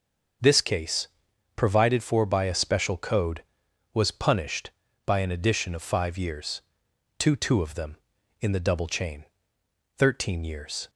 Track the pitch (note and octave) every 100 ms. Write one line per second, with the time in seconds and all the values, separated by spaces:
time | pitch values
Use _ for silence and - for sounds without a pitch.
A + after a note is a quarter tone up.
0 | _ _ _ _ B2 - - F#2 D#2+ -
1 | - _ _ _ _ - A2+ G#2+ A#2 B2
2 | - A#2 G#2+ G2 F#2+ F2 - G2+ - F2+
3 | - A2 E2+ D#2+ _ _ _ _ _ A2
4 | G#2 - - A2 D2 - - _ _ _
5 | - G2 F#2 F2 G2+ G#2+ F#2 E2+ - G2
6 | F2 F2+ F2+ D2+ - - _ _ _ _
7 | _ _ D#3 D3 - A#2 D#2 D2+ D#2 D2+
8 | _ _ _ _ G#2+ F#2+ F2 E2+ E2+ -
9 | F2 D2+ - _ _ _ _ _ _ -
10 | C3+ B2+ - E2+ E2 D2+ - - -